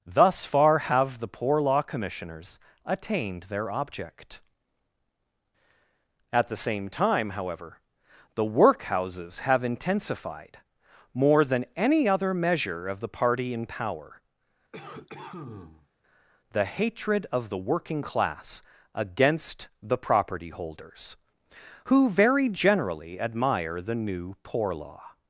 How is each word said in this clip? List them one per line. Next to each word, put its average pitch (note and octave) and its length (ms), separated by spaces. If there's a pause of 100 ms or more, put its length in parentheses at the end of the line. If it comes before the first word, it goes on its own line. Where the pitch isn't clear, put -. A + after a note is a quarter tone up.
Thus D3+ 400
far D3+ 340
have C3 400
the A2+ 80
Poor C#3+ 340
Law C#3 220
Commissioners F2+ 760 (260)
attained A2+ 580
their G#2 260
object. G#2+ 720 (1900)
At A#2 140
the G#2+ 100
same G2+ 320
time, D#3 420
however, F2+ 500 (540)
the A2 100
workhouses F#2 960
have C3 240
intensified, A#2+ 960 (540)
more D3 320
than B2+ 200 (100)
any C4+ 320
other F#3+ 260
measure D#3+ 540
of G2 140
the G#2+ 100
party B2 440
in A2+ 120
power, F2 560 (2250)
the G#2 140
hatred G#3 680
of A#2+ 180
the G2+ 80
working D3 440
class - 600 (320)
against B2+ 720 (140)
the A#2+ 160
property F#2+ 520
holders, D#2+ 680 (720)
who C4+ 220
very B3 400
generally F#2+ 720
admire A2 600
the A2+ 140
New F#2+ 460
Poor G#2 320
Law. D2 420 (140)